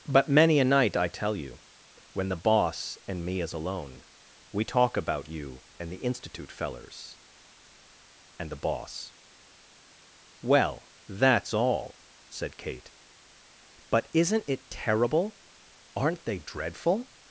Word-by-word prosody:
But 135 +1 +5
many 155 +1 +8
a 135 - +5
night 130 -6 +5
I 90 0 +3
tell 105 +5 -3
you 70 -8 -9 0.5
when 95 0 -2
the 95 - -1
Boss 110 +5 +2
and 90 -3 -5
me 90 +2 -3
is 85 -1 -4
alone 80 -6 -6 0.5
we 105 +2 -1
talk 125 0 +3
about - - -2
you 70 -5 -9 0.2
and 85 -1 -8
the 90 - -8
Institute 125 +2 -6
fellers, - - -9 1.2
and 80 - -7
the - - -6
Boss" 70 - -5 1.3
"Well, - - +3 0.2
that's 120 +4 +4
all," 120 +3 0 0.3
said - - -7
Kate, 65 - -9 1.0
"but 115 - +2
isn't 180 +7 +4
it 130 -1 -4
terrible? 120 - +1 0.6
Aren't - - -1
they - - -3
dreadful?" 210 +10 -2
110 Hz, 130 wpm, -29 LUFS, 85-135 Hz, 1.3 s, many